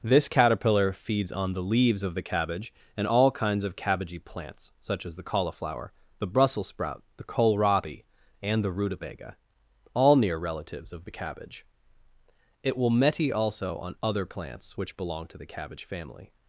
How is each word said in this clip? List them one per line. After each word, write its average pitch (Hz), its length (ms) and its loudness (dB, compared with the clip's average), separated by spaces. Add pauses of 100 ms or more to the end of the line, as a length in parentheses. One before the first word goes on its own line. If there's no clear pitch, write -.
This 127 240 6
Caterpillar 107 640 4
feeds 104 380 -4
on 95 220 -2
the 92 80 -4
leaves 110 400 2
of 92 140 -4
the 90 80 -4
cabbage 85 500 -4 (240)
and 104 80 0
all 123 240 6
kinds 104 340 0
of 95 120 -4
cabbagey 90 480 -4
plants, - 560 -12
such - 260 -6
as 85 80 -8
the 90 80 -14
cauliflower, 80 720 -4 (240)
the - 80 -4
Brussels 110 440 0
sprout, - 340 -8 (140)
the - 60 -16
kohlrabi, 101 840 2 (360)
and 107 240 0
the 95 60 0
rutabaga, 92 640 -4 (580)
all 139 220 6
near 101 220 4
relatives 80 540 -6
of 87 140 -12
the - 60 -14
cabbage. - 540 -10 (1000)
It 131 140 0
will 123 120 4
meti 135 420 4
also 104 460 -2
on 90 240 -8
other 104 240 0
plants 82 540 -10
which 95 180 -6
belong 82 320 -6
to - 100 -18
the 80 80 -12
cabbage - 380 -12
family. 85 480 -12 (160)